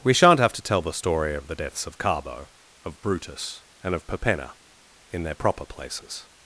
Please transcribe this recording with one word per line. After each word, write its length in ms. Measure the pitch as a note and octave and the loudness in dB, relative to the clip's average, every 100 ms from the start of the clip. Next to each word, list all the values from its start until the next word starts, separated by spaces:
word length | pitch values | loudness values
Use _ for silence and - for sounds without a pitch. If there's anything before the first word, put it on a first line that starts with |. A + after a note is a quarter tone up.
We 100 | B2+ | 4
shan't 240 | B2+ F3 D#3 | 8 8 8
have 140 | A#2 | 4
to 100 | - | 0
tell 180 | - G2 | -2 0
the 120 | D#2+ | 0
story 420 | - F#2 D#2+ D#2 | -4 0 0 0
of 100 | D2 | -4
the 100 | D2 | -6
deaths 300 | D#2+ C#2+ - | -8 -8 -6
of 140 | - - | -10 -4
Carbo, 480 | G2+ D#2 C2+ A#1+ D2+ - - - | -2 -2 -4 -14 -16 -20 -20 -14
of 160 | E2+ D#2 | -14 -8
Brutus, 600 | G#2 F2+ - D2 - - - - | -4 -4 -4 -10 -10 -12 -20 -10
and 100 | F#2 | -4
of 140 | E2+ - | -4 -4
Perpenna 460 | F#2+ A#2 E2 C2 - - - _ - - | -2 0 0 -4 -16 -20 -20 _ -20 -10
in 120 | F2 | -8
their 140 | E2 | -6
proper 280 | D2+ G#2 - | 0 0 -2
places. 640 | D2 - C2 - - - - _ | -10 -14 -12 -12 -12 -16 -16 _